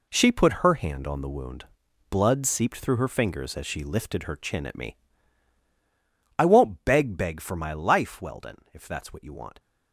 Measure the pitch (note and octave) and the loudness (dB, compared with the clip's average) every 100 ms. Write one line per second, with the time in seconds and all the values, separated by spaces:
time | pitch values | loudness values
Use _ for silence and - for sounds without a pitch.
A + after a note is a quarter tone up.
0 | _ - B3 A#3+ E3+ - F3+ D#3+ D#2+ C#2 | _ 4 4 6 4 4 2 2 -4 -6
1 | C#2 C#2+ C#2 C#2+ B1+ C2 - _ _ _ | -6 -6 -6 -8 -10 -12 -18 _ _ _
2 | _ G2 G#2 C3+ C3+ - A#2 - - A#2+ | _ 2 4 4 0 0 -2 -2 -2 0
3 | C3 - G#2+ D2 C2 D2 C#2+ D#2 C#2+ F#2 | 0 0 0 -2 -8 -8 -8 -8 -4 -4
4 | - F#2 - D2+ - F2 C2+ - A1+ - | -2 -6 -6 -10 -6 -6 -6 -8 -12 -12
5 | _ _ _ _ _ _ _ _ _ _ | _ _ _ _ _ _ _ _ _ _
6 | _ _ _ - E3 A3 A2+ F#2+ - C#3+ | _ _ _ 2 8 8 6 0 2 2
7 | C#3 F2 F2+ D#2 - F2+ D#2 D#2 F2+ F#3 | 2 -2 -4 -4 -8 -6 -4 -4 2 2
8 | A2+ - E2+ - - - _ - - D#2+ | 0 -8 -12 -10 -16 -18 _ -20 -10 -10
9 | - - D2 C#2+ A#1 - _ _ _ | -10 -16 -16 -14 -14 -18 _ _ _